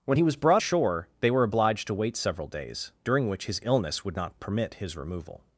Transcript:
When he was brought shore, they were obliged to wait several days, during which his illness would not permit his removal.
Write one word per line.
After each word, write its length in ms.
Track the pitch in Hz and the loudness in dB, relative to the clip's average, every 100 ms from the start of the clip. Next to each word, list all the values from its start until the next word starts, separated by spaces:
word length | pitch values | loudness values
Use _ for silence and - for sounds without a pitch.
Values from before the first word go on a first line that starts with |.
When 120 | - | 2
he 80 | 139 | 4
was 140 | 165 135 | 4 4
brought 260 | 156 196 | 4 4
shore, 500 | - 175 113 85 85 _ | 4 2 2 0 -6 _
they 100 | 120 | 2
were 140 | 131 | 4
obliged 420 | 117 113 110 107 - | 2 4 2 2 -4
to 60 | |
wait 240 | 101 110 - | -2 -2 -2
several 320 | 101 80 73 | -4 -4 -8
days, 420 | 76 64 58 - _ | -8 -10 -12 -14 _
during 240 | - 135 117 | 0 0 2
which 160 | 95 | -2
his 160 | - 101 | -4 -4
illness 400 | 120 131 82 - | 2 2 2 -4
would 120 | 101 | -6
not 220 | 85 87 _ | -6 -8 _
permit 340 | - 104 110 | -4 -2 -4
his 220 | - 95 82 | -6 -10 -8
removal. 440 | 73 90 - 50 _ | -8 -8 -10 -18 _